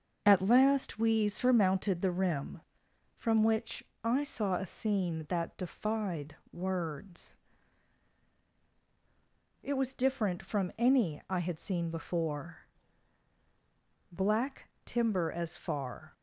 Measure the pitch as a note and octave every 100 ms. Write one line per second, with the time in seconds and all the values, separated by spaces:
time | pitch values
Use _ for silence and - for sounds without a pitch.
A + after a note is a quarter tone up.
0 | _ _ G#3 G3+ F#3+ B3 C4+ C#4 - -
1 | A3+ A3 G#3 - B3 A#3+ F#3+ F#3+ G#3 F3
2 | F#3 F3 F#3 D3 C#3+ D#3 _ _ _ _
3 | _ _ A3+ A3 A3 A3 - - - _
4 | A#3 C4 D4 - G3+ F#3 F3 - G#3+ G3+
5 | F3+ D#3+ D#3 F3 E3 - F3 - G#3+ A3
6 | G#3 E3 D3 - _ E3 F#3 F#3 E3 C#3+
7 | - E3+ - - _ _ _ _ _ _
8 | _ _ _ _ _ _ _ _ _ _
9 | _ _ _ _ _ _ - C4+ C4 -
10 | C4 - G3+ F3+ - G#3 F3+ - A#3+ C4+
11 | F3+ D3 - F3+ E3+ - - F3 E3+ D#3+
12 | - F3 D#3+ D3 D#3 E3 _ _ _ _
13 | _ _ _ _ _ _ _ _ _ _
14 | _ E3+ G3 G#3+ C4+ - - _ - A#3+
15 | A#3 G3 E3 E3+ E3+ - - D3 C3 -
16 | D#3 _